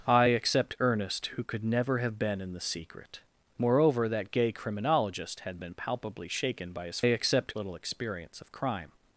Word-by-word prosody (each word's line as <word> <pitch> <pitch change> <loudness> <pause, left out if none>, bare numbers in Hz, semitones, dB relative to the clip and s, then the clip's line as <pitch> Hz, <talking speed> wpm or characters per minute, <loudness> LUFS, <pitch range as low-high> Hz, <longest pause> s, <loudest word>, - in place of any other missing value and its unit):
I 120 0 +8
except 120 +2 +3
Ernest, 105 -7 +1
who 120 - -4
could 115 -2 -6
never 120 +3 +2
have 120 -3 -2
been 105 -2 -1
in 95 -1 -8
the 90 - -11
secret; 85 -1 -6 0.4
moreover, 120 0 +5
that 110 -3 -3
gay 120 -2 +2
Criminologist 110 - -1
had 95 -2 -8
been 90 -1 -10
palpably 105 -6 -6
shaken 105 -10 -2
by 85 0 -8
his 85 - -5
except 120 +2 +3
little 95 -4 -6
experience 85 - -7
of - - -20
crime. - - -4
110 Hz, 170 wpm, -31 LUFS, 95-120 Hz, 0.4 s, I